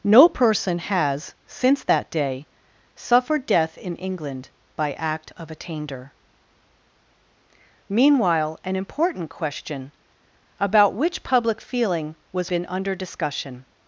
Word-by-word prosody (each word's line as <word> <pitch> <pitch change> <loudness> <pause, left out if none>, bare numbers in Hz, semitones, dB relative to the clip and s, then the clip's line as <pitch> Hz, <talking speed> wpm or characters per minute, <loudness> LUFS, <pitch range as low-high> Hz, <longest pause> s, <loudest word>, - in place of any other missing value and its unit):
No 225 +10 +10
person 215 - +1
has, 155 -6 -1
since 265 +2 +1
that - - +2
day, 140 -3 -3 0.5
suffered 255 +4 +2
death 160 - +2
in 175 -2 -6
England 150 -9 -6 0.3
by 150 -2 -1
Act 155 +1 -4
of 165 -2 -11
Attainder. 150 -5 -8 1.8
Meanwhile 195 - +3
an 185 0 -3
important 190 - -2
question, 145 -3 -6 0.7
about 205 +1 +5
which 325 - -1
public 230 -4 +1
feeling 175 -11 -2 0.2
was 180 -1 -3
been 175 -1 -1
under 190 +1 -3
discussion. 145 -8 -5
180 Hz, 110 wpm, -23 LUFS, 155-215 Hz, 1.8 s, No